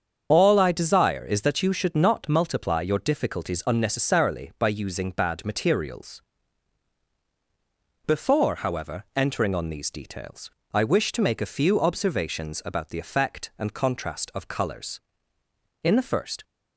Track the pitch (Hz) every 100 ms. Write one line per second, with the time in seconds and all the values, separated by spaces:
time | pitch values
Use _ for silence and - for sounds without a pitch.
0 | _ _ _ 160 196 208 185 175 165 190
1 | 113 69 62 101 143 - 185 190 175 151
2 | 180 - - 151 175 - - 82 90 98
3 | - 151 - 90 82 90 - 117 110 -
4 | - 180 120 65 69 - 110 107 101 90
5 | 92 - 90 82 104 - 175 120 73 55
6 | - - _ _ _ _ _ _ _ _
7 | _ _ _ _ _ _ _ _ _ _
8 | - 151 - 294 139 85 98 85 73 82
9 | - - 135 - 107 92 82 76 - 78
10 | 67 - 50 - - _ _ 104 110 139
11 | - - 170 113 104 - 156 208 165 -
12 | 196 123 80 - 78 76 87 85 78 82
13 | - 139 135 - - - 107 - 131 123
14 | 82 73 - 98 - - 92 57 - -
15 | _ _ _ _ _ _ _ _ 160 226
16 | 247 95 - - - _ _